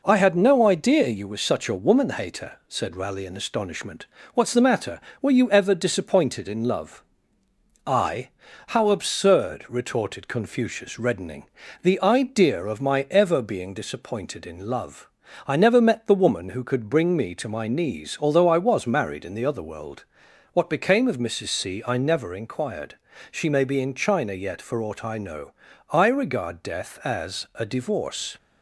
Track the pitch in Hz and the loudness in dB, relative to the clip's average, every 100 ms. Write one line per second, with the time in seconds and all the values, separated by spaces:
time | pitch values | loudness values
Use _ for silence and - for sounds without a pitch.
0 | - 202 190 170 226 277 220 175 233 302 | 4 4 4 4 4 6 6 4 4 4
1 | 135 101 98 101 - 127 - 95 120 254 | 2 -2 -6 -6 -2 0 0 0 4 4
2 | 214 110 92 - 87 - _ - 98 87 | 2 -4 -8 -10 -14 -16 _ -8 -8 -6
3 | 98 98 92 92 - 110 95 80 104 82 | -6 -6 -8 -8 -6 -6 -6 -8 -12 -14
4 | - - - - 220 240 254 214 - 85 | -20 -20 -4 -2 2 4 4 2 -2 -12
5 | - - 277 254 247 202 190 185 185 - | -16 -4 4 4 6 4 4 0 2 -2
6 | - 190 139 - 92 110 117 95 78 - | 2 2 2 -2 -6 -4 -2 -4 -6 -18
7 | _ _ _ _ _ _ _ _ - 127 | _ _ _ _ _ _ _ _ -2 0
8 | 90 98 127 _ - - - 233 208 202 | 0 -4 -10 _ -20 -20 -2 2 2 2
9 | - - 196 175 95 73 - 123 123 120 | 0 2 6 6 4 -8 -6 -6 -4 -4
10 | 101 - - 123 98 - 107 - 92 - | -4 -8 -8 -6 -6 -6 -6 -6 -12 -4
11 | 120 98 85 71 - _ - - 180 190 | -2 -2 -8 -14 -18 _ -20 -2 0 2
12 | 190 247 262 - 165 92 98 107 139 139 | 2 2 2 4 4 4 -4 -2 0 0
13 | 139 190 196 156 107 95 92 98 - 127 | 4 2 4 0 0 -6 -6 -8 -10 -12
14 | - 113 85 - 85 85 101 123 78 - | -8 -8 -8 -12 -14 -12 -6 -6 -6 -14
15 | - _ _ - - 143 226 247 226 214 | -20 _ _ -12 -2 4 6 6 6 2
16 | - 196 180 90 92 120 123 127 107 143 | 2 4 4 2 -6 -8 -2 -2 2 2
17 | 170 175 95 90 113 110 110 139 165 80 | 2 0 -2 -6 -6 -4 -2 -2 -2 -6
18 | 76 - 147 156 175 165 208 185 123 135 | -10 -2 2 4 6 4 2 0 0 0
19 | 92 73 85 104 131 127 80 78 76 71 | -2 -6 -8 -4 -4 -4 -10 -12 -12 -14
20 | _ _ _ _ _ 180 165 151 - 202 | _ _ _ _ _ -2 0 -4 2 4
21 | 254 135 120 - 107 - 98 98 120 123 | 4 0 -4 -4 -6 -6 -6 -6 -4 -2
22 | 139 160 98 90 113 - 147 82 73 - | 0 0 -2 -10 -10 -8 -8 -8 -14 -16
23 | _ - - - 165 143 135 139 131 131 | _ -20 -16 -6 0 0 2 0 -2 -2
24 | - 190 107 95 95 87 - 117 107 101 | 0 0 -2 -6 -6 -8 -8 -6 -6 -8
25 | 113 110 98 78 71 _ - - _ 156 | -8 -8 -8 -10 -14 _ -20 -20 _ 2
26 | 208 277 214 117 87 85 104 87 - - | 2 2 -2 -4 -6 -8 -8 -8 -10 -10
27 | 143 104 82 - - - 110 127 131 196 | -6 -6 -6 -10 -12 -10 -6 -4 -2 -4
28 | 69 - - - _ _ | -4 -8 -10 -14 _ _